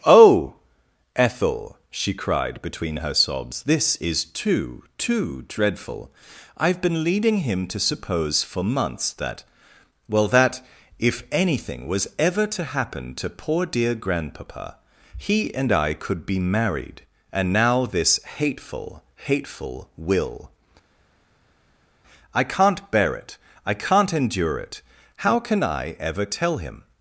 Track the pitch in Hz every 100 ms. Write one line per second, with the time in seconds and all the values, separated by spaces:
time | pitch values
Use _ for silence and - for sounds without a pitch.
0 | 156 202 220 104 67 - _ _ _ _
1 | _ - 123 - 90 58 52 - _ -
2 | - 95 - 78 64 - 85 - 82 76
3 | 78 73 - 67 62 - 135 156 - -
4 | 85 156 - - 214 151 65 62 - -
5 | - 233 120 65 - - 104 85 - 52
6 | - _ - - - - 170 180 180 165
7 | 160 196 220 208 139 92 92 101 - 151
8 | - 85 78 76 - 92 95 135 87 58
9 | - - 65 - - _ - - _ _
10 | - 107 104 127 127 - - - _ -
11 | 117 - - 151 185 143 - 62 67 190
12 | - - 165 185 214 208 143 135 120 -
13 | 64 64 92 - - 160 175 120 117 113
14 | 95 85 76 - - - 50 - _ _
15 | - - - 214 214 - 131 90 76 78
16 | - 90 76 95 90 104 113 73 - -
17 | _ _ _ - 92 101 117 123 123 95
18 | - - - - 147 - - - - -
19 | _ _ - 143 - - 67 64 - -
20 | 82 95 67 60 - _ _ _ _ _
21 | _ _ _ _ _ _ _ _ _ _
22 | _ - _ 117 135 - 196 175 - 110
23 | 87 58 - - _ - - 107 - 190
24 | 196 160 123 98 82 65 50 - _ -
25 | _ - 202 240 - 208 117 69 71 -
26 | 80 85 101 - 170 147 73 55 _ _